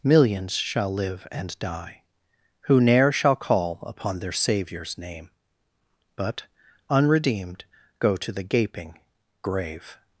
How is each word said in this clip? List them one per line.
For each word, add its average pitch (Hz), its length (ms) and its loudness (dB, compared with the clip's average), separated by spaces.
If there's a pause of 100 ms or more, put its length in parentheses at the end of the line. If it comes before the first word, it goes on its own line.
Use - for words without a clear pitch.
Millions 113 500 4
shall - 380 -2
live 95 400 -4
and 135 280 -8
die 85 420 -10 (600)
Who 131 200 4
ne'er 123 300 6
shall 135 240 2
call 87 480 -2
upon 98 340 -6
their 90 140 -6
Saviour's 90 680 -4
name, 85 320 -14 (880)
But, 98 300 -6 (440)
unredeemed, 135 760 0 (340)
go 101 180 2
to - 140 -8
the 95 120 -8
gaping, 92 540 -2 (460)
grave. 87 560 -6 (200)